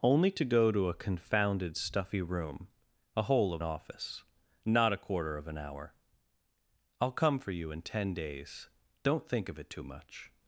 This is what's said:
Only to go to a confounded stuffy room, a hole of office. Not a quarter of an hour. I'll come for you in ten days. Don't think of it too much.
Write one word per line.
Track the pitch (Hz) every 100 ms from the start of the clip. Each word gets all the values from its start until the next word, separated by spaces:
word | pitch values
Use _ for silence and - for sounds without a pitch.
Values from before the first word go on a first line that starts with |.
Only | 127 143 190
to | -
go | 135 120 113
to | 104 92
a |
confounded | 85 - 90 - 107 101 98 90 -
stuffy | - 101 90 101
room, | 87 90 78 71 95 _ _ _ _
a | -
hole | 104 135 98
of | 82
office. | 82 78 - - - - - _ _ _ 110
Not | 117 113
a | 98
quarter | - 92 78 76
of | 76
an | 76
hour. | 73 71 76 _ _ _ _ _ _ _ _ _ _ _
I'll | 131
come | - 160 135
for | 104
you | 90 80
in | 78
ten | - 110 98
days. | 85 78 69 71 - - _ _ _
Don't | 139 156 -
think | 120 95
of | 78
it | 73
too | -
much. | 67 67 - - - _